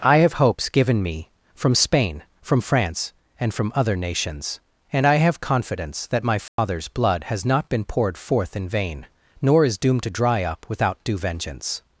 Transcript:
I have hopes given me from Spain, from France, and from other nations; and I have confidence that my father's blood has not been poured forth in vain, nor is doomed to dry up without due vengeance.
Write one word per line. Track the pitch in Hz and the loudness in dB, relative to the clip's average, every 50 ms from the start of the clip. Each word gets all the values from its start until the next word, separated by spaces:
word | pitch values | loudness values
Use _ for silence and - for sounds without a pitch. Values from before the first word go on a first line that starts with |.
| - | 6
I | 127 143 | 6 6
have | 156 165 160 - | 6 6 4 4
hopes | - 147 120 101 - - - | 4 2 2 2 0 -6 0
given | - 139 127 120 123 107 95 | 2 2 4 4 2 0 0
me | 87 80 80 82 _ _ _ _ _ _ | -2 -4 -6 -10 _ _ _ _ _ _
from | - - 147 127 | -2 0 2 2
Spain, | - - - - 147 117 87 76 78 - _ _ _ | 2 2 2 2 2 2 0 -4 -8 -14 _ _ _
from | _ - 151 127 | _ 0 0 0
France, | - - 147 131 101 85 85 - - - _ _ _ _ _ _ | 2 2 2 2 2 0 -2 -6 -10 -10 _ _ _ _ _ _
and | 123 113 - | -4 -4 -2
from | - 110 107 - | -2 -4 -2 0
other | 143 123 110 101 | 0 0 0 0
nations; | 90 90 87 85 - - 90 78 73 71 - - - _ _ _ _ _ _ | -2 -2 -4 -4 -4 -6 -6 -8 -8 -8 -10 -10 -12 _ _ _ _ _ _
and | - 139 135 | -2 2 4
I | 143 147 | 4 4
have | 151 160 170 165 - | 4 4 2 2 -2
confidence | - - 135 127 110 - 104 - - 73 - - - | -4 -2 -2 -2 -2 -4 -6 -6 -6 -8 -8 -10 -6
that | - - 117 107 | -4 -4 -2 0
my | 120 110 101 | 0 -2 -2
father's | - - _ - 113 95 92 82 - | -4 -6 _ -4 -2 -2 -2 -6 -6
blood | - _ - 120 104 90 85 - | -8 _ 0 0 0 0 0 -2
has | - 117 98 90 | -6 -6 -4 0
not | 123 131 143 - _ | 0 0 0 0 _
been | 135 113 104 | -4 -4 -4
poured | - - 131 113 98 87 | -2 -2 0 0 0 -2
forth | - - - 139 117 92 - - | -6 -4 -2 0 0 0 -2 -4
in | 104 95 | -8 -6
vain, | 90 101 104 98 87 78 69 65 - _ _ _ _ _ - - | -4 -2 -2 -2 -4 -6 -10 -12 -16 _ _ _ _ _ -2 2
nor | 135 147 165 156 | 4 6 6 4
is | 127 104 | 4 2
doomed | - - 131 127 123 | 0 0 2 2 2
to | - 110 87 | -2 -4 -2
dry | - 120 120 120 104 | 0 0 2 2 0
up | 90 82 82 _ - | -2 -2 -4 _ -8
without | - 110 - 110 98 95 _ _ | -10 -4 0 0 -2 -2 _ _
due | - 107 92 | -6 -4 -2
vengeance. | 90 92 85 85 - 80 69 62 - - - - _ _ _ _ | -2 -4 -4 -4 -8 -10 -10 -10 -8 -8 -8 -8 _ _ _ _